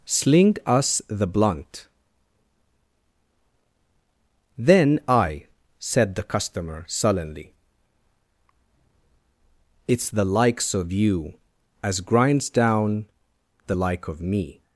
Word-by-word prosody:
Sling 185 +9 +4
us 125 +3 +2
the 105 -1 -3
blunt, 100 -5 -2 2.7
then 150 +2 +5
I" 105 - +1 0.3
said 100 -5 0
the - - -5
customer, 80 -1 -6
sullenly; 80 -8 -3 2.3
"it's 120 -1 0
the 105 -4 -1
likes 115 +5 +1
of 95 -3 -4
you 95 -5 -1 0.5
as 95 -2 -2
grinds 130 +8 +2
down 110 -2 +1 0.6
the 100 - -2
like 90 -1 -3
of 80 0 -10
me 90 -4 -5
105 Hz, 90 wpm, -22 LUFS, 90-120 Hz, 2.7 s, then